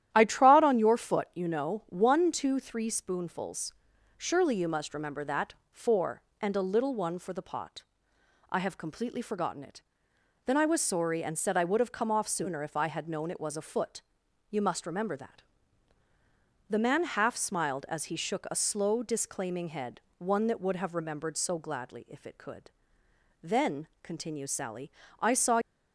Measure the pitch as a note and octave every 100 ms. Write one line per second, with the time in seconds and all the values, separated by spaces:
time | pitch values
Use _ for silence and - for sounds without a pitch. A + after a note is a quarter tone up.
0 | _ A3 A3 - C4 D4 D4+ B3 G#3+ A#3
1 | - E3 - - F3 D#3 C#3+ G#3+ - F3+
2 | A#3 D4+ F4 - C4+ C4+ - A#3 A3 -
3 | - F3+ E3+ - F#2 - - _ _ _
4 | _ _ - E4+ E4+ G#3+ E3+ D#3 - D3
5 | D3+ C#3+ D3 C#3+ G3+ - _ - - G#3
6 | D3+ - _ _ G#3 G3 F#3+ G#3+ C4+ A#3+
7 | E3+ F3+ - F#3 - B2 E2 - _ _
8 | _ _ _ _ _ F#3 F#3 - D#3+ -
9 | A#3+ B3 - F3+ D3 C#3 C#3 - _ _
10 | _ _ _ _ - C#4 D#4 E4 - F3+
11 | E3 E3 D3+ D#3+ - F3+ F3 A3 A#3+ -
12 | A3+ G#3+ G#3+ - F3 D#3 D3 D3+ D#3 D#3
13 | D#3 D#3 D#3+ F3+ D3+ D3+ - A#3 - -
14 | _ _ _ _ _ G#3 G3+ E3 F3+ F3
15 | A3 C#3 C3 - _ _ _ _ _ _
16 | _ _ _ _ _ _ _ G#3+ A#3 D4
17 | E4+ - A3 - - F#3 D3+ C3+ - D#3+
18 | - D#3+ - G3 - - - G#3 G3+ A3+
19 | A3+ A3 - - F#3 F3+ F3 D3+ A#2+ G#2
20 | _ _ F3+ G3+ A3+ - F#3 F#3 F#3 E3+
21 | D#3 D3 D#3+ D#3 - E3+ D3+ C#3 B2 A#2
22 | - D3 - - - G2 - _ _ _
23 | _ _ _ _ E3 A3+ D4 C#3+ D#3+ _
24 | - E3 E3+ D#3 C#3 - C3 A2 C#3+ _
25 | - - G#3+ B3 - A#3 - _ _